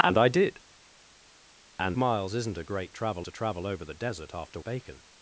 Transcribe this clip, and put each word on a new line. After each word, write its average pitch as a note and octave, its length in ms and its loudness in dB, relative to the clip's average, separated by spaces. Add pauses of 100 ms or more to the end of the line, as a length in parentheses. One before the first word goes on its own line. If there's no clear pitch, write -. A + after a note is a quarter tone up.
And F2+ 160 6
I A#2+ 100 8
did. F3 320 2 (1200)
And F#2 180 2
miles A2 380 2
isn't A2+ 240 -2
a E2+ 60 -8
great F#2+ 320 -4
travel F#2+ 340 -4
to F2 100 -8
travel G2 340 -2
over F2+ 200 -4
the D2+ 80 -10
desert D2+ 400 -6
after E2+ 260 -8
bacon. A#2 440 -8 (200)